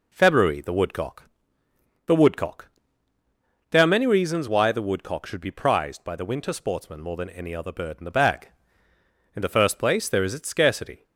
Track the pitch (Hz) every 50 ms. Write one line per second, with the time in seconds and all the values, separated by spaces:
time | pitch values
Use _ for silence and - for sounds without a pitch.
0 | _ _ _ - 180 185 160 127 98 82 71 73 - - 87 95 92 - - -
1 | 80 67 _ - _ _ _ _ _ _ _ _ _ _ _ _ _ _ _ _
2 | _ - 165 160 156 135 - - 82 85 - - - _ _ _ _ _ _ _
3 | _ _ _ _ _ _ _ _ _ _ _ _ _ _ - 160 165 160 190 226
4 | 262 254 214 190 185 160 165 170 147 113 107 104 107 110 107 113 107 98 95 87
5 | - - 92 78 - - - 92 82 95 - - - 139 120 87 76 71 - -
6 | _ 90 85 82 92 95 123 147 - - 170 - _ 107 92 80 - _ - 76
7 | 80 87 87 90 90 90 - 87 87 85 82 82 82 90 85 - 104 80 - _
8 | 87 87 - 131 143 117 71 - - _ _ _ _ _ _ _ _ _ _ _
9 | _ _ _ _ _ _ _ 107 98 - - 113 104 98 - _ - 120 170 220
10 | - - - 101 95 95 110 156 - - - - 160 139 135 - - - 65 _
11 | _ _ _